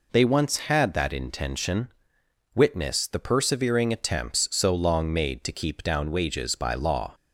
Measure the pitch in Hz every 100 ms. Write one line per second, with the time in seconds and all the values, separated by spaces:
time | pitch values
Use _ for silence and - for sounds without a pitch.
0 | _ 117 123 143 147 - - 151 120 76
1 | 69 67 65 - 69 67 - 95 127 _
2 | _ _ _ _ _ 113 143 92 71 -
3 | - - - 127 - 127 123 120 117 113
4 | - 80 60 - - - 98 90 85 82
5 | 80 82 73 62 - - 80 - - 76
6 | 76 87 82 - 58 - 62 64 78 67
7 | 53 - _